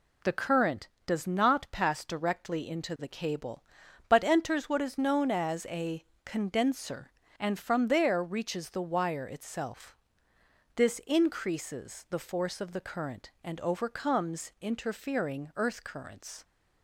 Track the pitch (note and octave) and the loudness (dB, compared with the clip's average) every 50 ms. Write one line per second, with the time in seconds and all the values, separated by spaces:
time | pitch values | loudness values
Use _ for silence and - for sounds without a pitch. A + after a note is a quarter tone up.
0 | _ _ _ _ _ F#3+ F3 - - - C4+ C4 A#3 E3+ C3 G#2 - _ _ _ | _ _ _ _ _ -2 -2 0 2 4 6 6 6 4 2 -2 -8 _ _ _
1 | _ - F3 D3+ - F#3 F3+ F#3+ G#3 A#3+ C4+ - - _ - - G3 D#3 D3+ - | _ 0 0 0 0 0 2 4 6 6 4 4 0 _ -2 2 2 2 2 0
2 | - - E3+ D3+ D#3 E3+ F3+ _ - - F3 D#3+ C#3+ - E3 E3 D#3 - E3 D3 | -4 -6 -4 0 0 0 0 _ -4 -4 -4 -4 -2 -4 -6 -6 -4 -6 -6 -6
3 | C#3+ C#3 - - F3 D#3 D3+ D3+ - B2+ A2+ - _ _ - - - - - - | -8 -10 -8 -4 -2 -2 -2 -2 -4 -8 -10 -10 _ _ -20 -20 -20 -20 -20 -20
4 | _ _ A3+ A3+ G3 B3 D#4+ E4 D#4+ - D#4+ D4+ - - D4 C#4+ C#4+ C4 - - | _ _ 6 6 8 6 4 4 4 2 -2 -2 0 0 0 0 0 -2 -2 0
5 | C4+ C#4 C#4+ C#4+ C#4+ C4 A3 F3+ E3 D#3+ D#3+ E3+ - - F3 E3+ E3 E3 E3 D#3+ | 2 2 4 2 2 2 2 2 2 0 -2 -2 -4 -6 -4 -4 -2 -2 -4 -6
6 | _ _ _ _ _ - - A3 G#3 F#3+ - A3 A#3+ C4+ B3+ - - - C3 B2 | _ _ _ _ _ -6 -4 -2 -2 0 2 2 2 2 2 0 -6 -10 -10 -10
7 | - - _ _ _ _ _ _ G3+ G#3 G3+ F#3+ - - A#3 B3 B3 A3 C#4 E4 | -10 -18 _ _ _ _ _ _ -2 -2 -2 -2 0 0 2 2 4 4 4 4
8 | E4+ C4 F#3+ F3 F3+ E3+ F#3 A3 A3+ - - F#3 D#3+ - - F#3+ F3+ E3 E3+ F3+ | 4 4 4 2 0 -2 -4 -4 -4 -4 -6 -6 -8 -6 -6 -6 -4 0 0 0
9 | F3+ F3 D#3+ C#3+ C3 - C#3 - - - - F3 D3 A#2+ A2 - - - - _ | 2 0 -2 -4 -6 -8 -10 -12 -12 -10 -6 -6 -6 -6 -8 -12 -18 -20 -20 _
10 | _ _ _ _ _ _ _ _ _ _ _ _ _ _ _ - A#3+ A3+ - - | _ _ _ _ _ _ _ _ _ _ _ _ _ _ _ 4 4 4 4 -2
11 | - - C#4+ E4 E4+ D#4+ - - - F#3+ E3 D#3 - - D3 B2 - - - - | -4 2 4 6 6 4 2 0 -2 -2 -2 -2 -4 -8 -8 -10 -10 -10 -16 -18
12 | - _ F#3 D#3+ - - - F3 F3+ F3+ - - G3+ F3 F3+ F#3+ - - - F3+ | -8 _ -6 -6 -4 -2 -2 -2 0 -2 -2 -6 -8 -6 -6 -8 -8 -6 -6 -4
13 | D#3 C#3 B2 G2+ - - _ _ - - E3 - - E3+ F3+ - A#3+ A#3 _ - | -4 -4 -6 -10 -14 -20 _ _ -8 -8 -8 -2 0 -2 0 0 -2 -6 _ -4
14 | - D4 C#4 A3 E3+ E3 E3 D#3+ - - _ _ - G#3 A#3 - - A3+ G#3+ - | 0 2 2 2 0 -2 -6 -8 -10 -12 _ _ -4 -4 -4 -2 -4 -6 -6 -6
15 | - C#4 C#4 B3 F3 D3 C3+ C#3 D3 D3+ _ - A3 A#3+ - - _ - - D3 | -6 -2 -2 0 0 0 -4 -6 -8 -8 _ -2 -2 -2 -2 -6 _ -12 -12 -12
16 | B2+ - A2 - - - - - - _ _ _ _ _ _ _ | -14 -14 -16 -16 -16 -16 -16 -16 -20 _ _ _ _ _ _ _